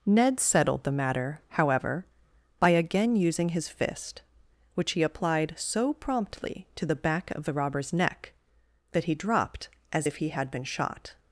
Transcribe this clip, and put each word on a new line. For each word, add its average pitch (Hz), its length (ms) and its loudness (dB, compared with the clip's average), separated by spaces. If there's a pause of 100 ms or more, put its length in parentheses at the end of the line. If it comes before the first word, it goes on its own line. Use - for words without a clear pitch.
Ned 240 340 6
settled 139 440 4
the 139 80 0
matter, 135 580 -2
however, 143 560 2 (540)
by 175 120 6
again 185 440 2
using 170 340 2
his 165 200 -2
fist, - 520 -6 (540)
which - 180 -2
he 165 100 2
applied 156 540 0
so 254 360 -2
promptly - 840 -6
to - 100 -4
the 156 100 0
back 160 360 -2
of - 140 -8
the 151 80 -4
robber's 143 400 -2
neck, - 400 -2 (580)
that 165 140 0
he 160 100 0
dropped 190 540 -2 (240)
as 151 160 0
if 147 120 -2
he 156 120 -2
had 135 220 -4
been 131 120 -6
shot. - 500 -6 (180)